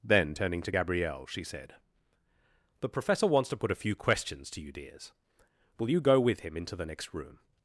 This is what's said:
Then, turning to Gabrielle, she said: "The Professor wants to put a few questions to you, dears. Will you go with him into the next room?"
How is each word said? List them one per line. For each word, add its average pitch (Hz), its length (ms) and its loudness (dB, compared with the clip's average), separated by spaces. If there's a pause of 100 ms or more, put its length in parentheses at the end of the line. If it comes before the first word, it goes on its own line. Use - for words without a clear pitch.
Then, 92 320 6
turning 87 280 -2
to 95 100 -6
Gabrielle, 87 580 0
she - 160 -10
said: - 320 -12 (1040)
"The 127 80 -4
Professor 196 380 0
wants 139 220 4
to 131 80 -4
put 104 140 -2
a 92 40 0
few 107 200 -4
questions - 560 -2
to - 100 -10
you, 73 100 -12
dears. 69 420 -14 (680)
Will 113 120 -2
you 175 100 2
go 135 200 8
with 120 200 4
him 80 160 -10
into 87 200 -6
the 85 100 -6
next - 280 -12
room?" 73 260 -10 (240)